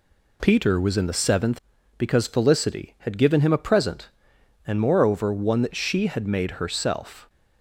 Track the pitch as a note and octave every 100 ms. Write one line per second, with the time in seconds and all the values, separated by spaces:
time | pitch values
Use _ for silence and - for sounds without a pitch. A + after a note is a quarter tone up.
0 | _ _ _ _ - A3 G#2+ F2+ F#2+ G2+
1 | F2 - - G2 A2 A#2+ _ _ _ _
2 | A#2+ B2 - B2+ A#2 D3+ G#2 - - _
3 | - G2+ C#3 D3+ D#3 D#3 - G#3+ G#2+ D#2+
4 | - _ _ _ _ _ - G#2 A2+ F#3
5 | A#2 G2+ G#2 G2+ G2+ A2+ B2 - - F#3
6 | G#3 C3+ G#2 G2 F#2 - E2+ - B2 -
7 | - - - _ _ _